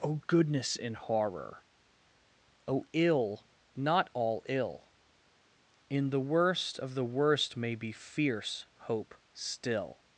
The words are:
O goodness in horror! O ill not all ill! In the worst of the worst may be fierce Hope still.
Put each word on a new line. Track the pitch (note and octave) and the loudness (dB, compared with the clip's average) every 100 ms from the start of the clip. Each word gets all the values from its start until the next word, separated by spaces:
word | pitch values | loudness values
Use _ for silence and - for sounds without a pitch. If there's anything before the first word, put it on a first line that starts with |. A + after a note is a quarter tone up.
O | D3 D3+ - | -2 -2 4
goodness | E3+ D#3 C#3+ - | 4 6 2 -2
in | - A#2+ | -4 -6
horror! | A2 - A2 G#2 F2 A1 - _ _ _ _ _ _ _ _ _ _ - | -8 0 0 0 -2 -10 -14 _ _ _ _ _ _ _ _ _ _ -4
O | C3+ - | -4 -2
ill | D#3 E3+ D3+ G#2+ G#2 _ _ _ | 2 4 4 2 -4 _ _ _
not | - C#3+ F3+ F3+ | -4 2 2 0
all | B2+ A2+ A2 - | -2 -2 -2 -2
ill! | C3+ G#2+ D2+ _ _ _ _ _ _ _ _ _ _ _ | -2 -2 -6 _ _ _ _ _ _ _ _ _ _ _
In | C#3 C#3 | -2 0
the | C3+ | 0
worst | C3+ D#3+ F3+ F3+ - - | 2 4 4 2 -4 -6
of | C3 | -6
the | C3 | -4
worst | B2 B2+ D3 D3 - A#2+ | -2 2 4 4 0 -2
may | A#2 | -4
be | A2+ A2+ | -4 -8
fierce | - - - D3 G#2+ - - - _ | -10 -8 0 2 0 -4 -10 -12 _
Hope | - A2+ G2+ - _ | -4 -4 -4 -16 _
still. | - - - B2 A2 E2+ - _ | -12 -10 -6 -2 -2 -2 -12 _